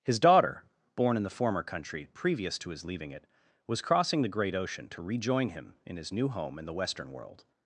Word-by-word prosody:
His 125 Hz, -4 st, +1 dB
daughter, 180 Hz, +5 st, +8 dB, 0.3 s
born 125 Hz, -1 st, +3 dB
in 110 Hz, -, 0 dB
the 100 Hz, -, -3 dB
former 110 Hz, 0 st, 0 dB
country, 75 Hz, -2 st, -8 dB
previous 160 Hz, -, -1 dB
to 90 Hz, -, -9 dB
his 75 Hz, -2 st, -10 dB
leaving 85 Hz, -4 st, -8 dB
it, -, -, -15 dB, 0.4 s
was 115 Hz, 0 st, -2 dB
crossing 170 Hz, -3 st, +4 dB
the 115 Hz, -, -1 dB
great 95 Hz, -2 st, -1 dB
ocean 95 Hz, -1 st, -5 dB
to -, -, -12 dB
rejoin 120 Hz, +6 st, 0 dB
him -, -, -14 dB
in 90 Hz, -, -11 dB
his 80 Hz, -2 st, -9 dB
new 120 Hz, +8 st, 0 dB
home 135 Hz, -, -6 dB
in 80 Hz, -, -11 dB
the 80 Hz, -, -8 dB
western 65 Hz, -, -4 dB
world. 65 Hz, -1 st, -15 dB
105 Hz, 220 wpm, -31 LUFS, 85-130 Hz, 0.4 s, daughter